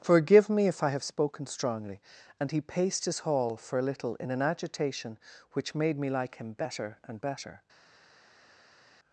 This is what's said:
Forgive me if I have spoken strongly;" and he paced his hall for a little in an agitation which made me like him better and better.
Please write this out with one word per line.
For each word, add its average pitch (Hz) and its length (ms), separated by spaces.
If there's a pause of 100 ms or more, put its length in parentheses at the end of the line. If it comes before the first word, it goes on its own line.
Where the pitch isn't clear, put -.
Forgive 180 480
me 208 180
if 175 140
I 151 80
have 135 140
spoken 147 420
strongly;" 107 560 (380)
and 139 100
he 151 100
paced 180 460
his 170 140
hall 127 360
for - 220
a 127 60
little 131 320
in 127 160
an 127 100
agitation 143 800 (340)
which - 220
made 151 240
me 139 100
like 131 280
him 113 160
better 110 500
and 110 180
better. 135 440 (1500)